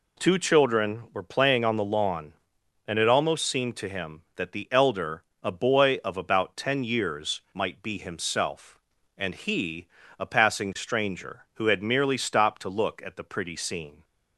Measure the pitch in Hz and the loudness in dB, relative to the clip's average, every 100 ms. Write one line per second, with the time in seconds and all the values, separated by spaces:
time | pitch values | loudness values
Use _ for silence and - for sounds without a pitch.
0 | _ _ - 185 - 160 131 113 107 113 | _ _ 2 2 6 6 6 2 0 -4
1 | - 107 90 - 135 123 117 110 104 107 | -10 -12 -4 2 4 4 2 0 0 0
2 | 101 85 78 _ _ _ _ _ - 110 | 0 -2 -8 _ _ _ _ _ -4 2
3 | 110 131 156 160 - 135 123 113 95 95 | 4 4 4 -2 -2 -2 -4 -6 -8 -8
4 | 82 78 _ - 90 104 - 127 135 98 | -10 -12 _ -8 -8 -8 0 4 4 2
5 | 80 80 _ _ 110 90 123 135 139 131 | -6 -6 _ _ -8 0 2 6 4 2
6 | 98 92 87 95 90 - 135 139 117 117 | -4 -6 0 0 0 -6 -4 -4 -2 -2
7 | 92 73 - - _ 95 95 - 110 95 | -2 -4 -8 -8 _ -6 -6 -6 -10 -8
8 | 95 82 - 113 82 69 - _ _ _ | -10 -8 -4 0 -2 -4 -18 _ _ _
9 | _ _ 98 - - 214 87 80 - _ | _ _ -8 -6 -6 -4 -4 -8 -16 _
10 | - - 95 120 110 - 101 - - 117 | -20 -12 -2 2 2 2 -6 -6 -4 -2
11 | 104 87 64 - _ - 110 98 107 131 | -2 -6 -12 -18 _ -2 0 2 0 0
12 | 139 131 - 113 107 - 98 98 95 - | 0 -2 0 2 2 0 -8 -2 -2 -4
13 | 95 - 82 - 85 80 - 90 76 76 | -14 -14 -10 -8 -8 -8 -8 -8 -10 -18
14 | _ _ _ | _ _ _